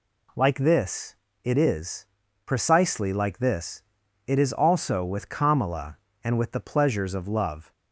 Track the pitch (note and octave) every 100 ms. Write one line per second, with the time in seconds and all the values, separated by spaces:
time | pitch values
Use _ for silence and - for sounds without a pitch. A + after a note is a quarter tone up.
0 | _ _ _ - C3+ C#3 C#3 D#3+ F#2+ -
1 | - _ _ _ B2 B2+ D#3+ D#2+ E2+ -
2 | _ _ _ _ - B2+ - E3 F#3 -
3 | G2 G2+ G#2 - B2+ F2+ - - _ _
4 | _ _ - C3+ C#3 - D3+ F3+ - G2
5 | F2+ G2+ - - D3 D3+ F#2+ E2 D2 -
6 | _ _ A#2 A#2 A#2 A#2+ - D3 D3 G#2
7 | F#2+ F#2+ F#2 G#2+ F2+ D#2 - _ _